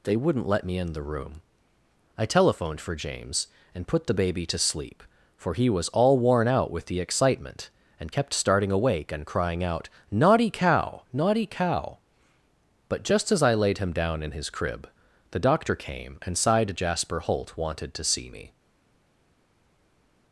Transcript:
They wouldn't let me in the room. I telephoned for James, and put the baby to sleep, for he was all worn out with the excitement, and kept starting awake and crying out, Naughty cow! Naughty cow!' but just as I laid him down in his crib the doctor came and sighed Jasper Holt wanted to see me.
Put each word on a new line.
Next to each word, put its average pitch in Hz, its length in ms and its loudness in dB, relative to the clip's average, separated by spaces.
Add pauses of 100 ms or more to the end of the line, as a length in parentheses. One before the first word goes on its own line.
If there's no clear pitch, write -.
They 104 120 2
wouldn't 123 320 0
let 101 180 0
me 90 120 -2
in 87 160 -4
the 76 80 -6
room. 71 400 -8 (760)
I 110 80 0
telephoned 110 560 2
for 87 140 -6
James, 67 520 -6 (260)
and 90 140 -8
put 160 200 0
the 117 60 2
baby 92 340 0
to - 100 -4
sleep, - 460 -4 (320)
for - 180 -6
he 123 160 2
was 90 200 0
all 131 280 6
worn 120 300 4
out 120 240 2
with 82 160 -6
the 87 120 -2
excitement, 90 720 0 (300)
and 80 120 -8
kept - 240 -4
starting 98 380 2
awake 98 400 0
and 78 140 -8
crying 87 380 -2
out, 85 260 -4 (200)
Naughty 196 400 4
cow! - 640 0
Naughty 196 340 0
cow!' - 540 -2 (880)
but - 160 -4
just 208 280 2
as 160 120 4
I 120 100 6
laid 101 240 2
him 87 160 -2
down 82 300 -2
in 76 80 -6
his 73 180 -8
crib - 400 -6 (400)
the - 80 -6
doctor 123 380 2
came 65 480 -12
and 90 120 -4
sighed 113 400 2
Jasper 85 440 -2
Holt - 360 -4
wanted 78 380 -6
to 78 100 -8
see 64 280 -4
me. 53 240 -18 (1800)